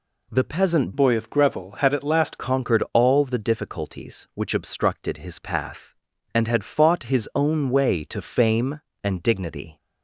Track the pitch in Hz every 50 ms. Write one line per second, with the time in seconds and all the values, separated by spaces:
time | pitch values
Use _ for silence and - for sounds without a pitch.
0 | _ _ _ _ _ _ 110 127 123 - - 165 196 180 165 156 117 92 95 139
1 | 139 127 120 113 110 _ - 143 143 135 - 101 87 95 107 - - 135 135 139
2 | 143 147 156 165 156 - - - - 131 131 135 127 - 117 107 - - _ 117
3 | 120 127 135 143 143 131 123 117 104 113 113 - 104 - - - 78 - - -
4 | 64 - - - - _ _ - 107 - - 98 85 - - - - 98 90 _
5 | - - 73 - - 90 - - - - 85 78 73 73 - - - - _ _
6 | _ _ _ _ _ _ _ 113 113 110 120 113 98 - - - 151 160 175 -
7 | - 113 131 120 104 - _ 139 143 151 160 156 143 131 123 139 139 127 98 80
8 | 76 _ - 101 - - - - 117 113 110 113 123 135 147 147 _ _ _ _
9 | - 101 95 87 - 113 110 95 92 82 73 73 60 - - _ _ _ _ _